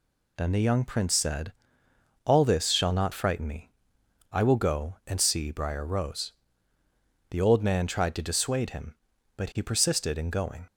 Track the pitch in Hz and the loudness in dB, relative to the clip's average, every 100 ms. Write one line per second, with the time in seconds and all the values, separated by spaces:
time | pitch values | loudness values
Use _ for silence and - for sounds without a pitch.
0 | _ _ _ - 87 101 113 120 127 120 | _ _ _ -4 0 2 2 2 0 0
1 | 92 - 80 73 78 _ _ _ _ _ | 0 0 0 -4 -8 _ _ _ _ _
2 | _ _ - 147 135 82 - - 90 90 | _ _ 4 4 6 4 2 0 2 0
3 | 95 - 101 78 78 76 - _ _ _ | -2 -2 -2 -2 -6 -8 -14 _ _ _
4 | _ _ _ 92 113 131 92 73 78 95 | _ _ _ 0 2 4 2 -2 -6 -10
5 | - 92 - 85 76 76 76 73 76 95 | -8 -2 0 0 -4 -4 -6 -6 -4 -4
6 | 76 - - _ _ _ _ _ _ _ | -4 -6 -10 _ _ _ _ _ _ _
7 | _ _ _ 87 101 113 104 92 87 - | _ _ _ 0 4 4 4 2 0 0
8 | 87 80 78 - - 131 113 76 - - | 0 0 -4 -2 -2 -2 -4 -6 -12 -16
9 | _ _ _ - 95 - - 117 - 160 | _ _ _ -8 -4 -4 -2 0 2 0
10 | 82 78 85 92 90 - 90 | -2 -2 -2 -2 -4 -8 -16